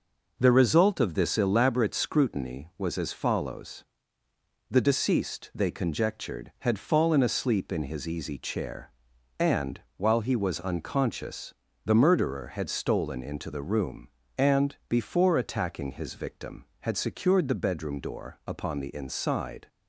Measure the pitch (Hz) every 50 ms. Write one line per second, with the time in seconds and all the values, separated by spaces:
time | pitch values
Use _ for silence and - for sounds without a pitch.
0 | _ _ _ _ _ _ _ _ 120 127 120 131 127 107 127 165 185 208 190 -
1 | 127 92 78 98 87 82 - 113 101 95 98 113 123 131 117 127 117 101 - -
2 | - - - 151 139 - - - 65 62 62 67 76 82 _ - 98 87 - 92
3 | 85 - - - - 127 113 98 76 65 57 53 53 - - - _ _ _ _
4 | _ _ _ _ _ _ _ _ _ _ _ _ _ _ 110 127 107 143 131 -
5 | - - 185 131 - - - - - - _ - 101 90 80 - 92 85 76 -
6 | 113 107 - - - - 65 60 58 - _ _ - 123 113 - - - 160 151
7 | 160 165 160 143 127 113 - - - 127 117 98 80 - 92 80 73 67 78 73
8 | 69 82 85 85 73 78 73 67 - - - 92 73 60 52 53 - - _ _
9 | _ _ _ _ _ _ _ - 170 170 127 80 71 67 - - _ _ _ -
10 | 92 110 113 117 104 123 127 110 98 95 82 - - 95 90 85 - - - 139
11 | 135 117 - - - 55 - - - - _ _ _ _ _ _ _ - 110 110
12 | 131 165 180 135 98 67 67 69 62 67 - 104 95 80 - - - - 113 98
13 | 82 73 69 64 64 69 73 73 - 78 69 73 71 80 104 110 92 67 58 57
14 | 60 - _ _ _ _ _ - 135 143 139 139 143 143 - _ _ _ 120 120
15 | - - - 175 185 185 170 135 110 - - 117 92 85 - - 71 69 65 -
16 | 80 67 - - 80 73 _ _ 67 58 53 55 - _ _ _ - 117 104 -
17 | - 117 - - - 180 190 190 160 127 123 95 80 98 90 78 80 73 71 69
18 | 67 71 60 55 53 65 - _ _ - 85 - - 87 76 71 67 - - 73
19 | 69 69 - - - 156 139 110 65 62 - - - _ _ _ _